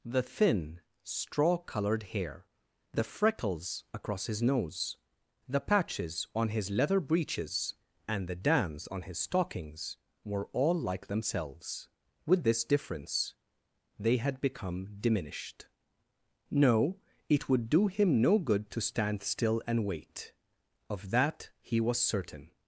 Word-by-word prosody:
The 125 +2 +1
thin, 95 - +1 0.2
straw 170 +4 +1
coloured 110 - -2
hair; 90 -9 -5 0.4
the 115 - +1
freckles 110 - -1
across 100 -1 -4
his 110 -1 -3
nose; 120 - 0 0.5
the 140 +2 +1
patches 90 - 0
on 115 0 +2
his 105 -2 -2
leather 195 - +3
breeches, 155 - -1 0.3
and 105 -4 -2
the 90 - -4
dams 90 - +1
on 95 -1 -6
his 90 -2 -7
stockings 85 - -2 0.3
were 100 -1 -3
all 145 +7 +3
like 100 - -3
themselves, 100 -9 -3 0.4
with 180 0 +4
this 115 +1 +4
difference; 115 - -1 0.6
they 115 +4 +3
had 130 +2 -2
become 95 -9 -3
diminished. 105 - -2 0.8
No, 140 +4 +5 0.3
it 145 -2 +2
would 120 -4 +2
do 180 - +6
him 190 - +4
no 205 - +6
good 105 - 0
to 115 - -3
stand 105 -1 0
still 115 +2 +1
and 115 -2 +1
wait, 90 -6 -6 0.6
of 100 -1 -6
that 135 +6 +2
he 115 -1 0
was 120 +1 +2
certain. 85 -10 0
110 Hz, 130 wpm, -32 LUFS, 95-140 Hz, 0.8 s, do